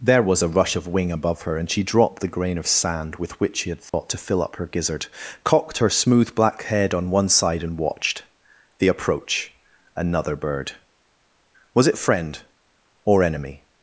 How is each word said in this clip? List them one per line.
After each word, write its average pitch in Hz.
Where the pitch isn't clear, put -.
There 123
was 92
a 87
rush 87
of 82
wing 90
above 82
her 80
and 85
she 101
dropped 110
the 95
grain 90
of 80
sand 80
with -
which -
she -
had 82
thought -
to -
fill 92
up -
her 87
gizzard, 82
cocked -
her 110
smooth 120
black 110
head 101
on 90
one 98
side 85
and 82
watched -
the 95
approach -
another 82
bird. 69
Was 123
it -
friend 85
or 98
enemy? 71